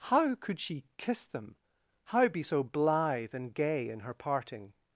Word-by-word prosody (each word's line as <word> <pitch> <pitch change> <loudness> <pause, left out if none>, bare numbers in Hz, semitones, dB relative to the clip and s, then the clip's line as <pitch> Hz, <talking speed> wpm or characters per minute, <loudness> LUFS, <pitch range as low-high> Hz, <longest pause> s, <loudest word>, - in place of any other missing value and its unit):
How 275 0 +5
could 200 -8 -5
she 155 -6 -4
kiss 245 -1 -2
them? - - -10 0.5
How 245 +2 +6
be 175 -9 -3
so 145 -2 +1
blithe 150 -2 +2
and 125 -3 -7
gay 150 -4 +1
in 110 -1 -8
her 125 +3 -8
parting? 120 -7 -4
150 Hz, 170 wpm, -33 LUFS, 125-175 Hz, 0.5 s, How